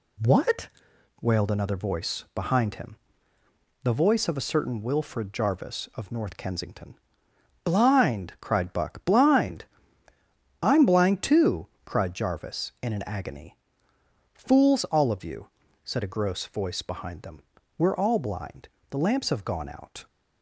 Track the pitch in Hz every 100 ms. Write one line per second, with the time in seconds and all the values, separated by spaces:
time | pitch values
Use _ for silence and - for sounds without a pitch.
0 | _ - 110 185 359 - - _ _ _
1 | _ _ 120 110 104 104 101 95 104 85
2 | - - - - 98 127 110 - - 110
3 | _ _ _ _ _ _ _ _ 127 117
4 | 180 226 - 147 - 156 - 117 113 147
5 | 147 123 101 - 104 92 - - - -
6 | 104 117 104 - 95 90 - - - -
7 | _ _ _ _ _ _ - 185 247 277
8 | 180 107 87 - - 104 90 90 76 -
9 | - 214 294 269 104 85 - _ _ _
10 | _ _ _ _ _ _ 180 302 233 180
11 | 180 196 - 320 277 87 98 _ - 120
12 | 92 87 104 82 - - - _ 123 104
13 | - 104 82 71 78 _ _ _ _ _
14 | _ _ _ _ - 269 277 269 - 156
15 | 135 98 85 57 - _ _ _ - 123
16 | 95 107 101 90 - 107 95 - - 90
17 | 90 85 90 78 _ _ _ - 175 185
18 | 208 233 113 87 - - - _ _ 139
19 | 175 262 - 120 - 85 71 73 - -
20 | - _ _ _